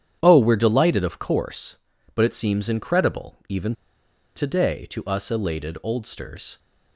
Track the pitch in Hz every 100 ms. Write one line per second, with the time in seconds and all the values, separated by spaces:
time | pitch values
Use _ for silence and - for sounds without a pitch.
0 | _ _ 175 160 113 110 113 117 175 117
1 | 87 - - 143 - - - - _ _
2 | _ - 113 - 107 101 104 113 - 180
3 | 175 - - _ - 95 101 120 _ _
4 | _ _ _ - 139 180 123 73 - -
5 | 98 98 - 113 95 80 76 85 107 123
6 | 110 - 55 - - - _ _ _